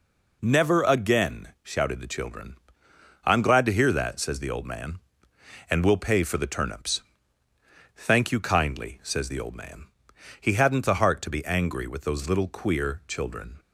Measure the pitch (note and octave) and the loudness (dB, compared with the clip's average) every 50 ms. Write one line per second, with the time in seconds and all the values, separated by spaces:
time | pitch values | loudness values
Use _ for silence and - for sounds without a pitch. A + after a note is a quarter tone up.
0 | _ _ _ _ _ _ _ _ - A2+ C3+ D3+ E3 D3 F3 E3+ C#3 - C#3 B2+ | _ _ _ _ _ _ _ _ 0 4 4 4 4 4 2 2 4 4 2 2
1 | G2+ G#2+ A#2+ A#2 G2 C#2+ A#1+ A1 G1+ - - _ _ - - - C#2+ C2+ B1+ B1 | 4 2 4 4 2 0 -4 -10 -14 -18 -20 _ _ -6 -2 0 0 0 -2 -6
2 | A#1+ C2 - - B1+ A#1+ A1+ G#1+ A1 A1+ A#1+ _ _ _ _ _ _ _ _ _ | -8 -8 -8 -6 -6 -8 -8 -12 -14 -14 -18 _ _ _ _ _ _ _ _ _
3 | - - _ _ _ - G2 A#2 G#2+ A2+ B2 B2+ B2 A2+ G2 A2 C3+ C#3 F2+ C#2 | -20 -20 _ _ _ 2 4 4 6 6 6 6 6 4 2 4 4 4 2 2
4 | B1 A#1 - - - - C#2+ C2 C2+ C2 A#1+ B1 A#1+ B1 A#1+ A1 B1 D2+ F2 F#2 | -2 -2 -4 -6 -4 -4 -4 -4 -4 -6 -6 -6 -6 -8 -10 -8 -8 -10 -10 -12
5 | _ _ _ _ _ _ _ _ - - - - - - E2 E2 F2 G2 G#2 F#2+ | _ _ _ _ _ _ _ _ -20 -20 -20 -20 -4 -2 0 4 4 4 4 4
6 | - - A2 G2 E2 - - D#2 C#2+ C#2+ - - D2 A#1 G#1+ - - - - - | 2 0 2 2 2 0 -2 -4 -4 -4 -4 -4 -4 -4 -6 -10 -6 -6 -6 -6
7 | _ _ _ _ _ _ _ _ _ _ _ _ _ _ _ - - _ _ - | _ _ _ _ _ _ _ _ _ _ _ _ _ _ _ -20 -20 _ _ -8
8 | - - A2+ A#2+ A#2 - B2+ A2 - - F#2+ F2 D#2 C#2+ C2 - B1 A1+ - - | 0 2 2 2 2 0 -2 -4 0 2 2 2 2 0 -4 -6 -10 -12 -14 -16
9 | _ - - D#2 C2 C2 C2+ B1+ A1+ A1+ A#1+ A#1 A1 - - - - _ _ _ | _ -6 -6 -4 -4 -4 -6 -8 -8 -8 -10 -14 -16 -16 -16 -18 -20 _ _ _
10 | _ _ _ _ - - - - - A2+ G2+ A2 C3+ C3+ C3+ C3 - - G2+ - | _ _ _ _ -20 -20 -20 -4 -2 0 2 4 4 4 4 2 2 0 2 4
11 | A2 G2 E2+ - - - D2 D2+ D2+ D#2 F2 F2+ F2 E2+ - C2 B1 A#1 B1+ C#2 | 4 2 2 0 -4 -6 -6 -4 -2 0 0 0 0 0 -2 -4 -6 -6 -8 -6
12 | - D2+ D2 C#2+ C#2 E2 F#2+ G2 F#2+ F2+ - - - G#2+ E2+ C#2+ C#2+ C#2 C#2 - | -4 -4 -4 -4 -2 0 0 0 0 -2 -6 -6 -2 0 0 0 0 -4 -6 -8
13 | _ - - - C#2+ A#1+ A#1 A1 G1+ A#1+ B1 - _ _ | _ -12 -8 -6 -6 -6 -8 -12 -12 -14 -16 -18 _ _